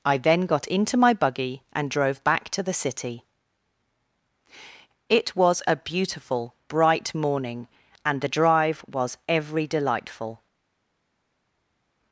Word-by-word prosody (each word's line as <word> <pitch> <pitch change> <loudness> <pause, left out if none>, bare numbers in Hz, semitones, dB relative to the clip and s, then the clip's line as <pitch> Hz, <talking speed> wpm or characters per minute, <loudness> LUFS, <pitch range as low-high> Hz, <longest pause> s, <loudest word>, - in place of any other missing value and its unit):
I 140 0 +3
then 160 +7 +3
got 155 -4 0
into 210 +7 +1
my 245 -1 +7
buggy 130 - -2
and 145 -2 -3
drove 135 -1 0
back - - +1
to 195 - -3
the 185 0 -3
city. 125 -6 -5 1.8
It 225 +1 +3
was 175 -1 +4
a - - +4
beautiful, 155 -10 -4
bright 160 +1 +2
morning, 135 -6 -3 0.4
and 145 -3 0
the 140 - -1
drive 160 +2 +3
was 125 -2 -4
every 155 -1 -1
delightful. 115 -6 -4
150 Hz, 120 wpm, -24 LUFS, 130-165 Hz, 1.8 s, my